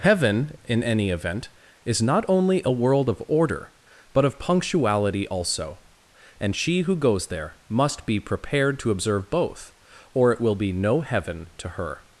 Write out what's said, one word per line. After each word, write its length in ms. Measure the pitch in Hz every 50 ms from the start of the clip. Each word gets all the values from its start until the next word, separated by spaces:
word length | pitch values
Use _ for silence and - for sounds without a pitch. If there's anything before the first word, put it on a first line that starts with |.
Heaven, 560 | - 185 214 185 143 107 101 113 143 151 - - -
in 160 | - 117 113
any 300 | - 120 113 107 101 95
event, 380 | 90 82 - 87 87 113 127 - _ - - - - _ _
is 160 | 117 113 -
not 240 | 110 120 151 208 220
only 360 | - 190 185 185 185 190 180 -
a 60 | -
world 360 | 127 120 117 127 135 139 135
of 140 | 131 - - -
order, 440 | - 151 156 165 139 85 - - - _ _ _ _ - - - - -
but 120 | 135 139
of 140 | 139 - -
punctuality 880 | - - 180 185 170 - - 175 127 104 104 104 104 101 92 101 98
also; 500 | - 95 92 87 - - - 82 76 - - _ - _ _ _ _ _ - - - - -
and 160 | - 104 98
she 260 | - - 156 175 185
who 140 | 175 175 190
goes 320 | 160 143 127 104 92 -
there, 320 | - 92 80 76 76 - - _ _
must 380 | 110 120 143 147 - - -
be 120 | - 110 101
prepared 600 | - - 101 - - - - 143 139 139 139 139
to 100 | - 117
observe 400 | 104 92 - 110 104 101 95 -
both, 460 | - 175 151 - - - - - _ _ _ - - - - - _
or 160 | 131 123 120
it 100 | 113 -
will 140 | 117 113 104
be 180 | 98 107 98 90
no 280 | 92 98 104 120 160
heaven 500 | 151 - 123 101 85 92 82 82 82 - - -
to 100 | - 90
her. 340 | - - 90 78 69 - - _ _ _